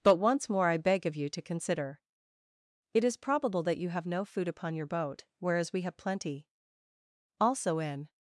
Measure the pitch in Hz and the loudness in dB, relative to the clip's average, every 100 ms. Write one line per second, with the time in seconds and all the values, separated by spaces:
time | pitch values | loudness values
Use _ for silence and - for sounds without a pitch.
0 | 208 175 208 277 - 190 175 165 185 190 | 6 6 4 2 0 2 2 2 2 2
1 | 170 147 143 - - 170 - 160 139 143 | 0 -4 -6 -6 -6 -6 -2 -2 -4 -10
2 | _ _ _ _ _ _ _ _ _ 226 | _ _ _ _ _ _ _ _ _ 2
3 | 240 - - 285 262 185 165 170 175 175 | 2 -2 -2 0 0 0 0 -2 -2 -4
4 | 170 175 202 - 175 - 170 160 151 170 | -4 -4 -4 -2 -4 -4 -6 -4 -4 -4
5 | 147 139 - _ 180 175 170 185 180 - | -4 -6 -18 _ 0 0 0 -2 -4 -6
6 | 190 190 165 143 - _ _ _ _ _ | -4 -4 -4 -8 -12 _ _ _ _ _
7 | _ _ _ _ 220 269 185 160 151 139 | _ _ _ _ 0 2 0 0 -2 -6
8 | 151 _ _ | -10 _ _